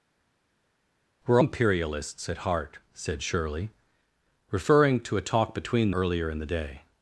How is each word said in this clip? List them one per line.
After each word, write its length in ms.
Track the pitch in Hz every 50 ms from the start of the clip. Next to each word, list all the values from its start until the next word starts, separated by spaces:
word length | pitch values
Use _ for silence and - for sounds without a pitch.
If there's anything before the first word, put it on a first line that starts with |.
| _ _ _ _ _ _ _ _ _ _ _ _ _ _ _ _ _ _ _ _ _ _ _ _ _
"We're 160 | - 123 120
imperialists 880 | 127 - - - 123 104 95 85 82 76 76 73 73 - - - - -
at 100 | 85 -
heart," 400 | - 101 87 82 71 - - - _ _
said 300 | _ - - - 76 69
Shirley, 480 | - - - 87 80 78 76 82 98 107 _ _ _ _ _ _ _ _ _ _ _ _ _ _ _ _
referring 500 | - 95 - - 151 147 147 139 131 117
to 180 | - - 113 98
a 100 | 90 -
talk 240 | - 113 110 -
between 380 | - - - - - 117 110 104
earlier 400 | 87 90 92 87 90 85 82 80
in 80 | 78 78
the 80 | 78
day. 360 | 73 82 82 78 71 69 69 _ _ _ _